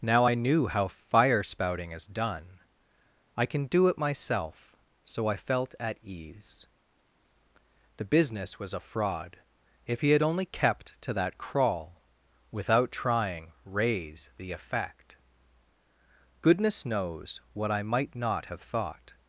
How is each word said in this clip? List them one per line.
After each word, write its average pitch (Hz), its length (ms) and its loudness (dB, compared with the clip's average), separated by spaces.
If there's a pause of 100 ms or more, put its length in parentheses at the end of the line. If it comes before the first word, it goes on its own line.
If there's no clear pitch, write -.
Now 117 240 4
I 120 100 6
knew 123 340 2
how 101 200 0
fire 117 560 4
spouting 87 480 -4
is 82 160 -12
done 101 380 -6 (880)
I 120 100 2
can 143 220 -4
do 180 200 4
it - 100 0
myself 120 800 -4 (300)
so 110 220 -4
I 101 100 0
felt 127 420 -4
at 113 240 -6
ease. 85 640 -12 (1300)
The 107 80 -6
business 110 540 2
was 98 140 -6
a 92 60 -4
fraud. 90 580 -4 (500)
If 120 140 -2
he 147 100 4
had 151 100 6
only 170 240 0
kept - 560 -2
to 120 120 -6
that 92 240 -2
crawl 87 640 -2 (500)
without 113 400 2
trying 95 640 -2 (120)
raise 98 720 -2
the 92 140 -10
effect, - 640 -8 (1300)
goodness 107 440 4
knows 90 560 -4 (120)
what 107 180 -2
I 104 100 0
might 120 320 -2
not 113 340 -4
have 87 140 -10
thought. - 520 -6 (140)